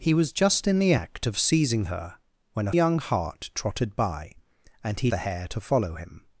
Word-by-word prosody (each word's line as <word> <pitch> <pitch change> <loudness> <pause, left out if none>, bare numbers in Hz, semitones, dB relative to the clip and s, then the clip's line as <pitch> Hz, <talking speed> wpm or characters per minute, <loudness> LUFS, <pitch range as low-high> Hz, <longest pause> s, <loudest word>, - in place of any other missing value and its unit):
He 160 -1 +2
was 160 -4 +2
just 195 0 +5
in 195 -1 +2
the 190 -3 +4
act 125 - -4
of 105 -4 -3
seizing 135 -9 +5
her, 85 -1 -9 0.4
when 105 -2 -3
a - - -4
young 165 -1 +3
Hart - - -5
trotted 105 -5 -4
by, 85 -9 -4 0.5
and 105 -3 -5
he 125 - +1
the - - -1
Hare 90 -2 -7
to - - -7
follow 80 -1 -2
him. 85 +1 -17
115 Hz, 205 wpm, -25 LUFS, -, 0.5 s, just